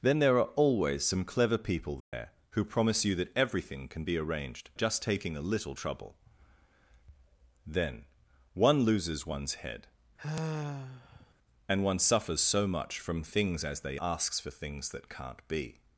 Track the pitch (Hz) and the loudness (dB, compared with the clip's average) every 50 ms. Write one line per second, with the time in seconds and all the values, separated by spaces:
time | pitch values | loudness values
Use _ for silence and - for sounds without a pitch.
0 | - 127 143 156 143 135 127 123 - - - 143 147 143 127 101 85 71 71 71 | 4 4 4 6 6 6 6 6 4 2 4 4 4 6 6 4 4 2 2 0
1 | - - 95 92 90 - - 127 120 110 113 107 - - 90 80 - 76 71 65 | 0 0 0 0 -2 0 2 4 4 4 4 0 0 0 -2 -2 -2 -4 -8 -8
2 | _ _ - 58 57 - _ _ _ _ - 110 101 - - 117 110 113 107 - | _ _ -10 -10 -10 -10 _ _ _ _ 0 0 0 2 2 2 2 4 2 2
3 | - 104 95 85 90 - - 120 135 123 - 92 - - 80 67 67 69 - 82 | 2 2 2 2 0 -2 2 0 0 2 0 -4 -4 -4 -10 -10 -10 -10 -8 -6
4 | 80 85 85 80 78 78 80 76 71 64 58 - - - _ - 113 113 - - | -2 -2 0 0 0 -2 -2 -4 -4 -6 -10 -14 -16 -16 _ -2 -2 -2 -2 -2
5 | - 117 104 98 - 87 78 71 73 92 110 104 - 71 67 - - 76 67 - | -2 -2 -2 -2 -2 -4 -4 -4 -2 -2 -2 -2 -2 -6 -8 -6 -6 -6 -6 -6
6 | 52 - - _ _ - - _ - - - _ _ _ _ _ _ _ - - | -10 -18 -18 _ _ -20 -20 _ -20 -20 -20 _ _ _ _ _ _ _ -20 -20
7 | _ - - _ - _ _ _ - _ _ _ _ - 76 90 85 71 62 57 | _ -20 -20 _ -20 _ _ _ -20 _ _ _ _ -2 0 0 0 0 -2 -10
8 | - _ _ _ _ _ _ _ _ _ _ - 104 135 151 143 123 110 110 101 | -16 _ _ _ _ _ _ _ _ _ _ 4 6 6 6 6 6 4 4 4
9 | 82 85 80 71 - 78 76 71 71 71 - - - 65 57 - - - _ _ | 2 -2 -4 -6 -4 -6 -6 -6 -6 -6 -8 -8 -8 -10 -10 -10 -14 -20 _ _
10 | _ _ _ - - 147 156 160 160 160 156 151 147 147 143 139 135 131 131 123 | _ _ _ -12 -8 -6 -6 -4 -4 -4 -4 -4 -6 -6 -8 -8 -10 -12 -14 -18
11 | 123 - - - - _ _ _ _ _ _ _ _ - 98 98 98 98 95 95 | -20 -20 -20 -20 -20 _ _ _ _ _ _ _ _ -2 0 2 2 0 2 2
12 | - - 117 107 - - 82 71 - - - 101 101 98 87 78 - - - - | 2 4 4 2 2 0 -2 0 0 2 2 2 2 2 0 -2 -4 -6 -8 -10
13 | - - 85 82 80 - - 104 104 95 87 73 80 73 71 - - 69 67 67 | -6 -4 -4 -4 -4 -2 0 0 0 2 -2 -2 -4 -6 -6 -6 -6 -8 -6 -4
14 | - 87 82 73 - - - - - 76 - - 76 73 71 69 69 - - - | -2 -2 -2 -2 -4 -4 -4 -6 -6 -8 -10 -8 -10 -8 -8 -8 -8 -8 -10 -10
15 | - _ - - 69 64 62 - _ _ 80 78 67 - - _ _ _ _ | -12 _ -12 -12 -10 -12 -12 -14 _ _ -4 -4 -4 -6 -10 _ _ _ _